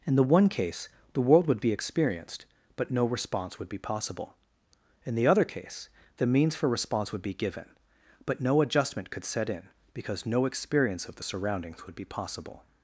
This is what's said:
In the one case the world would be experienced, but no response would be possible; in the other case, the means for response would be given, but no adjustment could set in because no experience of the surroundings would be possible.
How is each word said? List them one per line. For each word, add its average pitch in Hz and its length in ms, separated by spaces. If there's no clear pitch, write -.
In 135 100
the 135 80
one 175 260
case - 400
the 135 80
world 156 260
would 123 120
be 117 120
experienced, 104 760
but - 140
no 123 160
response 110 540
would 98 100
be 101 80
possible; - 580
in 120 80
the 113 140
other 190 180
case, - 440
the 127 80
means 139 300
for - 120
response 107 440
would 101 100
be 98 140
given, - 300
but 139 160
no 135 200
adjustment 135 500
could - 140
set 110 220
in 95 220
because 107 320
no 120 220
experience 127 580
of - 120
the - 60
surroundings 92 640
would 85 100
be 95 100
possible. - 580